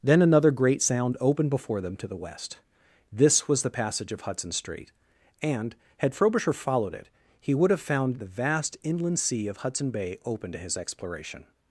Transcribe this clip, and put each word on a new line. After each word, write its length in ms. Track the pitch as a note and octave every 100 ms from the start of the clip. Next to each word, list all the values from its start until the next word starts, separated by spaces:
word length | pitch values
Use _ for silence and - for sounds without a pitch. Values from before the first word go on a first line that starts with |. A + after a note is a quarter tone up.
Then 200 | C3+ D#3+
another 260 | E3+ D#3 D3+
great 320 | B2+ B2+ C#3
sound 340 | - B2 B2 B2+
opened 320 | C3 C#3+ D3+
before 280 | C3+ - G#2
them 160 | F#2 F#2+
to 100 | G2
the 100 | F#2
west. 400 | E2+ B1+ - - _ _ _ _ _
This 360 | G#2 D3 - -
was 140 | C#3
the 80 | B2+
passage 420 | - A2 - G2+
of 100 | G#2+
Hudson 300 | - F#2+ F2+
Strait, 400 | E2+ - D#2+ - _ _ _ _ _
and, 320 | D3+ B2+ A2+ - _ _
had 180 | D3
Frobisher 380 | - G#3+ A3+ -
followed 420 | - - C3 G2
it, 140 | - - _ _ _
he 140 | -
would 160 | C#3 F#3
have 120 | F#3
found 340 | - C#3+ C3
the 100 | B2
vast 520 | G2 F#2+ C3 D#3 D3+ -
inland 380 | D#3 E3+ E3+ E3+
sea 280 | - A#2+ G#2
of 100 | G2
Hudson 340 | C3 - C#3
Bay 260 | A2 F#2 F#2
open 260 | - A2 F#2
to 40 | E2
his 180 | F2+
exploration. 680 | F#2 E2+ - F#2 E2 D#2 C#2+ C#2 _ _